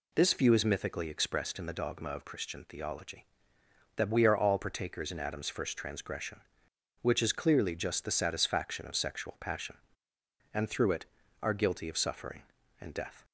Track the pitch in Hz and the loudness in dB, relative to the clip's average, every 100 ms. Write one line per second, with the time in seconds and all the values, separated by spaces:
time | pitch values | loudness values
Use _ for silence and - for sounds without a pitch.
0 | _ 135 185 - 127 113 107 98 98 - | _ 2 4 6 6 6 6 2 0 -4
1 | 80 76 - 80 71 - 85 82 76 73 | -6 -4 -2 -2 -4 -6 -6 -4 -4 -6
2 | 80 73 - - - 71 - 73 76 73 | -6 -8 -8 -10 -10 -10 -12 -8 -6 -6
3 | - - _ _ _ _ _ _ _ - | -10 -18 _ _ _ _ _ _ _ -2
4 | 107 113 110 104 101 98 98 - 90 - | 2 6 6 6 4 4 0 -6 -6 -4
5 | 78 85 71 73 71 - - - 71 71 | -6 -4 -6 -6 -8 -6 -6 -6 -8 -10
6 | - 73 - - _ _ _ _ _ _ | -8 -6 -6 -12 _ _ _ _ _ _
7 | 123 117 110 - 165 147 95 85 92 - | 2 4 2 2 4 4 4 0 -2 -2
8 | - - 87 82 - 82 - - 71 73 | -2 0 0 0 0 0 -2 -8 -6 -4
9 | 71 - - - - 85 - - _ _ | -4 -6 -10 -8 -6 -6 -8 -12 _ _
10 | _ _ _ _ _ 107 110 - 110 82 | _ _ _ _ _ -4 -2 2 2 2
11 | - _ _ _ 110 104 98 87 82 - | -4 _ _ _ -2 2 0 0 -4 -2
12 | - - - - - _ _ _ - 73 | -2 -4 -10 -12 -18 _ _ _ -8 -6
13 | - - _ | -8 -12 _